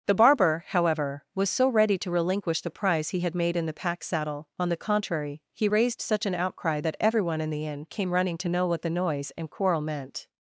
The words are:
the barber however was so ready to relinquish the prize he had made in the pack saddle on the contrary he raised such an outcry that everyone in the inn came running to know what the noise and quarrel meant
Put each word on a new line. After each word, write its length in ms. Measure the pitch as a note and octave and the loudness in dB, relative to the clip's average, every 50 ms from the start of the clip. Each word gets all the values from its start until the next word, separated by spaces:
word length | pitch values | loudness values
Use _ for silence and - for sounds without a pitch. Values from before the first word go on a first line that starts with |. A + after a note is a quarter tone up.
| _ | _
the 80 | - G3 | 2 4
barber 500 | F#3 A3+ C4 D4 B3 G3 D#3+ D#3 E3 - | 6 6 6 6 6 4 2 2 0 -4
however 580 | - - F3+ E3+ E3+ D#3 D#3 D3 C#3 C#3 C#3+ _ _ _ | -2 0 2 2 2 2 0 -2 -4 -4 -8 _ _ _
was 140 | F#3+ G3 G3+ | -4 -2 -2
so 180 | - - B3+ | 0 2 2
ready 300 | C4 A#3 A3 G#3+ G#3 G3 F3+ | 4 4 4 4 4 2 -2
to 100 | - F3+ | -2 0
relinquish 520 | F3 F3 E3+ F3 F#3+ G3+ - F3 D#3+ - | 0 0 2 2 0 0 0 -2 -2 -2
the 80 | - E3 | -4 -8
prize 400 | _ - - G3 E3+ D#3 D#3 - | _ -2 0 0 0 0 -2 -2
he 100 | - F3 | -2 -2
had 160 | E3+ F3 E3 | -2 -2 0
made 200 | F3 E3+ F3 E3+ | 0 0 0 0
in 100 | F3 E3 | 0 -2
the 80 | D#3+ D3+ | -4 -6
pack 300 | - - F3 F3 _ - | -4 -4 -4 -4 _ -6
saddle 440 | - F#3 D#3+ D3+ D3+ D3 D3 D#3 _ _ | -4 -4 -4 -2 -4 -6 -8 -10 _ _
on 120 | - F3+ F3 | -4 -2 -2
the 80 | E3+ | -2
contrary 680 | E3 - - G#3 G#3+ G#3 - F3 D#3 D3 D3 C#3+ D3+ _ _ | -2 0 0 0 0 0 -2 -2 -2 -2 -4 -8 -10 _ _
he 160 | _ - A3 | _ 0 0
raised 360 | G3+ G#3 G#3+ A#3+ B3 - - | 2 4 2 2 2 0 -4
such 240 | - - A3 G#3 - | -2 -2 -2 0 0
an 100 | G3+ F3+ | -4 -2
outcry 440 | E3+ F3+ F#3 - - - E3+ D3+ D3+ | -2 -4 -4 -6 -4 -2 -2 -2 0
that 140 | D3+ D#3+ - - | -2 -4 -2 0
everyone 420 | - A3 A3 A3+ F#3 E3+ D#3+ D#3 | 0 2 2 2 0 0 -2 -2
in 80 | D#3 D#3 | -2 -2
the 160 | D#3 D3+ D#3 | -2 -4 -4
inn 200 | D#3 D3 C#3+ D3+ | -6 -6 -8 -10
came 280 | _ - - F#3+ F3+ F3 | _ -6 -4 -2 0 0
running 240 | F3+ F#3 F#3 E3+ | 0 0 0 -2
to 120 | E3 - | -2 -2
know 200 | F3 F3 F3+ F#3 | 0 0 2 2
what 140 | F3 E3+ D#3+ | 0 0 0
the 80 | - D#3+ | 0 -2
noise 420 | E3 F3 F#3 F3 D3 C#3+ C#3+ - - | 0 0 0 0 0 -2 -4 -6 -8
and 120 | - D#3+ D#3 | -8 -8 -8
quarrel 320 | - - G3 F#3 E3+ D#3 | -4 0 2 2 2 2
meant 460 | D3+ D#3 D3+ C#3+ C3+ B2 - - - _ _ _ _ | 0 -2 -4 -6 -8 -10 -12 -14 -16 _ _ _ _